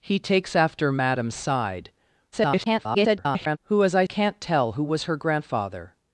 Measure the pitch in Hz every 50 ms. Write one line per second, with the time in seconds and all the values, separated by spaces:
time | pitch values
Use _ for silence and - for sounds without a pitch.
0 | _ - 196 196 - - 196 190 185 - - 180 160 156 - - 156 143 135 135
1 | 131 127 131 127 117 117 107 - - 147 135 127 113 101 95 90 85 - _ _
2 | _ _ _ _ _ _ - - 220 147 139 196 - 226 220 214 - 214 226 202
3 | 208 226 214 - - 143 135 - - 156 151 - _ _ 208 208 202 185 165 185
4 | 190 185 - 214 208 208 - _ - - 170 143 127 113 104 135 151 147 156 151
5 | - - 160 143 - 160 156 151 147 - 135 113 101 98 95 90 85 - _ _
6 | _ _